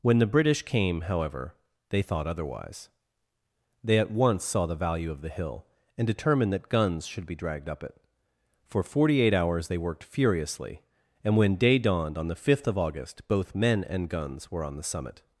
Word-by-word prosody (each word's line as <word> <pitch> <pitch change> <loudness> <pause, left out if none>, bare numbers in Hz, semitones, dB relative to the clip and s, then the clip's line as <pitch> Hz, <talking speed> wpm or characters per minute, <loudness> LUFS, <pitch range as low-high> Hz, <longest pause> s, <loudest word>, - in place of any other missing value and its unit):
When 120 -1 +5
the 115 -1 +6
British 150 +5 +4
came, 95 -8 0
however, 80 -8 -4 0.4
they 100 - +1
thought 85 -5 -3
otherwise. 80 -5 -8 0.9
They 110 -1 +5
at 110 - +1
once 110 -4 +3
saw 85 - +1
the 85 -2 -6
value 80 -1 -2
of 70 -2 -10
the 80 - -8
hill, 80 - -8 0.3
and 115 - -1
determined 115 0 +2
that 95 - -5
guns 100 -9 +2
should - - -9
be - - -7
dragged 75 -4 -7
up - - -9
it. - - -11 0.7
For - - -2
forty 150 -2 +3
eight 110 -4 +5
hours 85 -2 0
they 90 - -2
worked 85 -1 -6
furiously, 110 - -1 0.4
and 105 0 +3
when 100 -3 +5
day 120 +7 +6
dawned 85 -11 0
on 80 +1 -4
the 85 - -4
fifth 140 +4 +2
of 105 -4 +1
August 80 -3 -5
both 95 -4 -1
men 110 0 +2
and 90 -2 -5
guns 75 -4 -7
were 85 -2 -5
on 70 -1 -8
the 75 - -5
summit. - - -7
90 Hz, 195 wpm, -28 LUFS, 80-115 Hz, 0.9 s, the